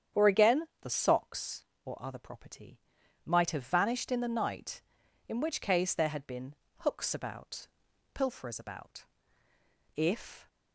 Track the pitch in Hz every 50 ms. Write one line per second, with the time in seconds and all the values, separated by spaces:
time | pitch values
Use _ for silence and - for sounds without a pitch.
0 | _ _ _ 208 208 208 190 208 208 220 254 302 330 _ _ _ - 131 - -
1 | - - 156 - - _ - - - - - - _ _ _ _ _ 131 127 -
2 | 117 135 127 120 - - 123 - - 151 - - 104 101 120 _ _ _ _ _
3 | _ _ _ _ _ - 170 175 175 - 170 143 123 - - 175 196 226 247 240
4 | - - 254 240 240 240 233 233 196 123 101 - - - - - _ _ _ _
5 | _ _ _ _ _ - 220 240 277 330 - - - - 185 175 180 180 - -
6 | 160 151 143 147 - - 127 123 127 135 147 _ _ _ _ _ - 294 - -
7 | - - - - - 113 107 110 - _ - - - _ _ _ _ _ _ _
8 | _ _ _ - 277 262 - - - 123 110 - 113 107 95 - 78 - _ -
9 | - _ _ _ _ _ _ _ _ _ _ _ _ _ _ _ _ _ _ -
10 | 156 165 220 - - - - - - _ _ _ _ _